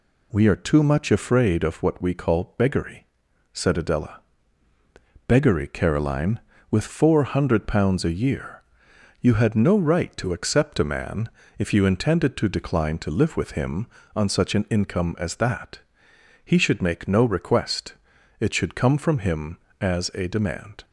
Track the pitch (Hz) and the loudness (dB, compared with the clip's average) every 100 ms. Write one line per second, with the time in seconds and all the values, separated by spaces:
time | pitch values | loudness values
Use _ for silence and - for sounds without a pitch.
0 | _ _ _ 101 107 87 - 151 147 147 | _ _ _ 2 4 2 2 2 4 2
1 | - 104 - 123 117 82 80 - 92 - | 2 0 2 2 2 0 -2 -2 -4 -2
2 | 90 90 - 85 - - 127 101 - - | -6 -4 0 0 -2 -2 0 0 -6 -18
3 | _ _ _ _ _ - 98 85 78 76 | _ _ _ _ _ -4 -2 0 -2 -4
4 | 78 - _ _ _ _ _ _ _ _ | -4 -16 _ _ _ _ _ _ _ _
5 | _ - - 117 147 82 69 - 87 73 | _ -16 2 4 4 0 -4 -2 0 0
6 | 73 67 85 117 _ _ _ 110 - - | -2 -2 -2 -4 _ _ _ -2 -2 0
7 | 156 156 127 139 143 110 - 104 98 92 | 2 4 0 -2 2 0 0 0 2 0
8 | 85 85 131 113 - - _ _ _ _ | -2 -2 -2 -4 -8 -20 _ _ _ _
9 | - _ 123 110 117 110 131 214 151 170 | -20 _ 2 4 4 4 4 4 2 0
10 | - - 92 85 - 143 - - 73 69 | -2 -6 -6 -4 0 0 0 -2 -2 -2
11 | 64 92 113 _ - - 104 107 95 92 | -6 -6 -8 _ -20 -6 0 4 4 2
12 | - 165 151 - 104 87 - 85 78 80 | 0 0 0 0 -2 -2 -2 -2 -2 -4
13 | - 80 160 - 71 - 65 78 117 - | -4 0 0 0 -4 -4 -4 -6 -8 -14
14 | _ 107 101 - 90 104 - 110 98 92 | _ -4 -2 0 0 -2 0 -2 0 -2
15 | 85 - 85 - 117 120 - - _ _ | -4 -4 -8 -2 -2 -2 -10 -20 _ _
16 | _ _ _ _ - 175 - 120 90 85 | _ _ _ _ 0 0 2 0 0 -2
17 | - 101 123 90 - 117 - - - - | 0 2 2 0 0 0 0 -10 -10 -20
18 | _ _ _ _ 104 - 85 - 127 147 | _ _ _ _ -4 -2 -4 0 0 2
19 | - 143 92 78 76 87 _ _ 98 87 | 0 -2 -2 -4 -6 -14 _ _ -2 -2
20 | 90 - 90 107 101 62 - - - | -4 -6 -4 -2 -2 -4 -12 -20 -20